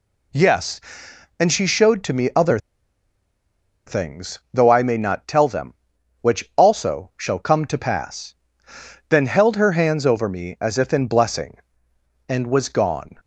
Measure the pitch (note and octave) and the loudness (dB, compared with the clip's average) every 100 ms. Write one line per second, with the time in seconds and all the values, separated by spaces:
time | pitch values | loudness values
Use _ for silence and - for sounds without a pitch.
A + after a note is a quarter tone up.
0 | _ _ _ C3+ E3+ G2+ - - - - | _ _ _ 2 2 2 -4 -14 -18 -20
1 | - - _ _ E3+ - F#3 - A3 A3 | -20 -20 _ _ -2 0 -2 2 2 2
2 | - B2+ B2 - E3+ A2 _ _ _ _ | -4 -2 0 0 0 -2 _ _ _ _
3 | _ _ _ _ _ _ _ _ _ A2 | _ _ _ _ _ _ _ _ _ -6
4 | E2 D2 F#2+ - _ A#2+ A#2+ A#2+ B2+ A#2 | -6 -10 -16 -16 _ 2 4 4 2 -2
5 | G#2+ F#2 - D3+ D3 F#2+ B1+ _ _ _ | -2 -6 -2 0 0 -2 -10 _ _ _
6 | _ _ A#2 A#2 - - F#3+ A3 A#2 D2 | _ _ -2 -2 -4 4 4 4 -4 -6
7 | F#2 _ - F#2+ - D#3 D3+ C#3+ C3 F#2 | -10 _ -6 -4 0 0 0 -6 -4 -6
8 | B1+ - - _ _ _ _ - - - | -8 -16 -18 _ _ _ _ -20 -20 -20
9 | _ D#3 C3 A#2 A3 G3+ G#3 E3 D#3+ D#3 | _ 2 2 2 2 2 0 2 0 0
10 | C3+ A2+ A2 F2+ F2 - A2+ G#2+ C3 D3 | 0 0 -2 -6 -10 -6 -4 -2 -2 -2
11 | B2 A#2 A2+ - C#2 - _ _ _ _ | 2 2 0 -2 -10 -14 _ _ _ _
12 | _ _ - B2+ A#2+ C3+ A#2+ - G2 D2 | _ _ -8 -6 0 -2 -2 -2 -2 -4
13 | - - | -12 -20